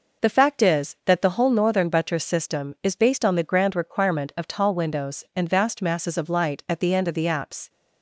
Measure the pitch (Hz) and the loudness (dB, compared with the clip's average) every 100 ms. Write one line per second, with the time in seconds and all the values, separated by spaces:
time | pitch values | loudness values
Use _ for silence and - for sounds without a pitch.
0 | _ _ 226 - 285 - 202 151 143 - | _ _ 0 4 2 4 2 2 -2 -6
1 | - 180 190 180 262 226 220 208 170 165 | 0 2 2 2 2 4 2 2 2 0
2 | - 165 - 170 - 151 139 - 196 - | 0 -4 -2 -4 -2 -6 -6 -4 -4 2
3 | 233 269 214 180 160 185 196 185 165 - | 2 2 0 0 0 0 2 -2 -4 -2
4 | 196 156 143 - 170 - 202 180 165 151 | 0 0 -4 -8 -10 -2 0 0 -2 -2
5 | 139 135 - - 170 185 226 - 175 170 | -6 -10 -10 -6 0 0 0 -2 -4 -2
6 | - 165 160 175 160 143 - 165 175 185 | -4 -6 -2 -2 -2 -4 -6 -2 0 0
7 | 185 156 165 151 - - - _ _ _ | 0 -2 -2 -4 -6 -14 -18 _ _ _